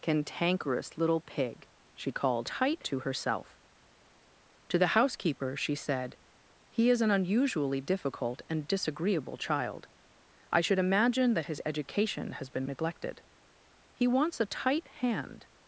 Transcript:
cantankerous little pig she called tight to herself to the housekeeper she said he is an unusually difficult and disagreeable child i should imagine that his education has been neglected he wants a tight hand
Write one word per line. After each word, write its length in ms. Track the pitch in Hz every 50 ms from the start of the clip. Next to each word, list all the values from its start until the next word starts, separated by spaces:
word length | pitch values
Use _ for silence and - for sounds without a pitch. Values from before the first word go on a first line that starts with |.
cantankerous 960 | - 170 151 151 147 - - - 170 175 185 180 - 143 123 - - - -
little 240 | - 165 165 165 165
pig 460 | - - - - 131 120 - - - - - _ - - -
she 180 | - - 139
called 380 | 123 - - 131 123 117
tight 420 | 123 - - - 254 277 320 -
to 180 | - - 139 131
herself 600 | - 135 135 - - 131 113 95 - - - - - - _ _ _ _ _ _ _ _ - - _ _ _ _ _ _ _ _ _ _
to 100 | - 170
the 160 | 180 160 -
housekeeper 640 | 220 247 269 - - - 170 139 - 135 131 135
she 180 | - - - 147
said 420 | - - - 139 127 127 127 - - - - _ _ _ _ _ _ _ _
he 180 | - - 226 247
is 140 | 247 226
an 80 | 233 214
unusually 720 | 202 196 185 170 202 233 277 262 - 160 143 135 139 139
difficult 600 | 139 - 180 147 - 139 - - 127 120 123 - - -
and 200 | 160 156 147 -
disagreeable 680 | 190 190 - - 143 147 165 208 196 156 - 127 127 -
child 500 | - - 156 143 131 110 98 - - - - _ - _ _ _ _ _ _ - - -
i 80 | - 170
should 180 | 170 - 196 185
imagine 560 | 185 185 190 202 226 254 226 262 254 247 226
that 120 | 175 151
his 160 | - 151 - -
education 680 | 151 151 156 143 - - - 220 208 - - - -
has 160 | 127 - 139 -
been 200 | - 131 135
neglected 560 | 139 139 - 160 165 - - - - - - - - - - - - _ _ _ _ - _ - _ -
he 140 | - 247 247
wants 320 | 240 262 294 339 - -
a 60 | 220
tight 420 | - - - - 262 285 320 - -
hand 580 | - - - 247 220 151 - - 55 - - - - - -